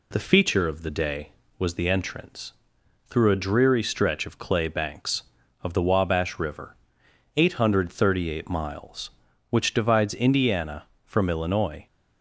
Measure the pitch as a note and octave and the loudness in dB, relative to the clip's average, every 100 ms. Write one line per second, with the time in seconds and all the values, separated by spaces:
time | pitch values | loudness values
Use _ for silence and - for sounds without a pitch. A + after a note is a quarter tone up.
0 | _ G#2+ - G3 F#3+ G2 E2+ D#2 D#2+ D2+ | _ -6 4 4 4 0 0 -4 -6 -4
1 | D2+ C#2+ - _ _ _ F2+ - F2 F#2+ | -4 -4 -10 _ _ _ -4 -2 0 0
2 | - - - - - _ _ _ _ _ | -2 -12 -16 -18 -18 _ _ _ _ _
3 | _ A#2+ G#2+ G2 F#2+ A2 C3 B2 G#2 - | _ 2 4 4 2 2 4 2 -2 0
4 | F#2+ D2+ E2 - - F2+ E2 D#2+ D#2 C#2 | 0 0 -8 -10 -2 0 0 -4 -6 -8
5 | - - - _ _ _ F2+ F2+ F2 F#2+ | -8 -8 -10 _ _ _ -4 0 2 2
6 | F#2 F2+ F2+ - D#2 - - _ _ _ | 2 0 -2 -4 -6 -6 -18 _ _ _
7 | _ _ _ - F3 - A2 G2 F2 - | _ _ _ 0 0 2 2 4 0 2
8 | G2+ F#2 E2+ D#2 - E2+ D2+ D2 - - | 2 2 -2 -6 -6 -6 -6 -10 -14 -14
9 | - _ _ _ _ A#2 - - A2 A2 | -14 _ _ _ _ 0 0 0 2 2
10 | G#2 - B2+ C3+ B2+ F#2 D#2 D2 - _ | 2 2 2 4 2 0 -4 -10 -16 _
11 | _ A2 F#2 D#2+ E2 G2+ F#2 D2+ - _ | _ 0 0 0 0 0 -2 -6 -18 _
12 | _ _ | _ _